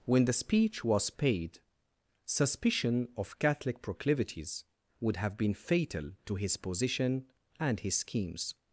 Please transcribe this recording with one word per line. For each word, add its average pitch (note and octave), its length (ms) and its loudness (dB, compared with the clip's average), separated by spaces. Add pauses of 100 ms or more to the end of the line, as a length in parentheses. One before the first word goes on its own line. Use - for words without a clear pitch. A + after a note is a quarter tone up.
When B2+ 200 6
the B2 80 2
speech G#3+ 520 2
was G#2+ 260 2
paid, F#2+ 500 0 (640)
suspicion B2 920 0
of - 220 -6
Catholic C#3+ 440 0
proclivities G#2 840 -2 (360)
would G#2+ 180 0
have G2+ 180 -4
been G#2 180 2
fatal G2 580 -2 (140)
to G2+ 100 -2
his G2 200 -2
position B2+ 720 -2 (340)
and C3 200 0
his G2 180 -2
schemes. - 580 -6 (180)